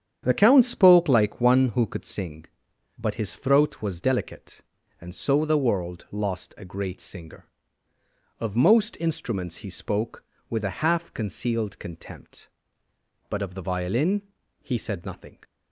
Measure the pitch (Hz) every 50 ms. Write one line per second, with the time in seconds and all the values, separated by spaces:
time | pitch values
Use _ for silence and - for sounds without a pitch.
0 | _ _ _ _ - 127 123 - 196 226 277 277 240 - - _ - 185 180 175
1 | 170 - 127 113 107 104 - - 117 123 127 131 131 123 98 127 117 104 - 104
2 | - - - - 95 85 73 78 76 _ _ _ _ _ _ _ _ _ _ -
3 | 110 110 - - 107 - - - - 135 139 143 151 147 - - 113 101 90 87
4 | - 131 131 110 - - - - _ - - - _ _ _ _ _ _ _ _
5 | 85 90 87 - - - 139 147 156 147 156 151 135 120 104 92 87 87 90 85
6 | - _ - 104 104 101 92 - - - - - 104 90 - 98 98 95 92 -
7 | - - - 92 82 78 78 80 _ _ _ _ _ _ _ _ _ _ _ _
8 | _ _ _ _ _ _ _ _ 117 107 98 117 139 180 226 233 202 - - -
9 | 170 165 151 - - - 107 95 90 90 - - - 98 - - - - 104 104
10 | 117 - - - _ _ _ _ _ _ 113 110 98 95 95 - 151 160 170 165
11 | - - _ - 110 98 - - - 123 117 113 110 101 - _ - 90 82 -
12 | - - 87 73 - _ - - - _ _ _ _ _ _ _ _ _ _ _
13 | _ _ _ _ _ _ 107 98 98 92 92 92 85 92 90 90 90 90 101 127
14 | 151 180 202 202 _ _ _ _ _ _ _ _ _ - 127 113 - - 104 87
15 | 90 98 87 - - 73 - _ - _ _ _ _ _